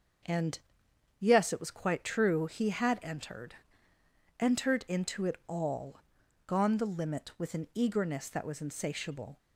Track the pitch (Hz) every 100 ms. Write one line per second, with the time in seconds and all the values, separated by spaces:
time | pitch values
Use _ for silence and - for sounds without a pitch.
0 | _ _ - 170 160 - _ _ _ _
1 | _ _ 196 233 - 160 - - 190 175
2 | - - 214 160 160 - 220 175 240 247
3 | 160 156 - - 120 - _ _ _ _
4 | _ _ _ - 240 247 262 262 - 180
5 | 185 - 185 - - 170 156 123 135 -
6 | _ _ _ _ - 185 208 220 220 170
7 | 160 151 - - 170 165 160 - 240 208
8 | 180 139 - - - 147 151 - 156 -
9 | - 143 113 139 _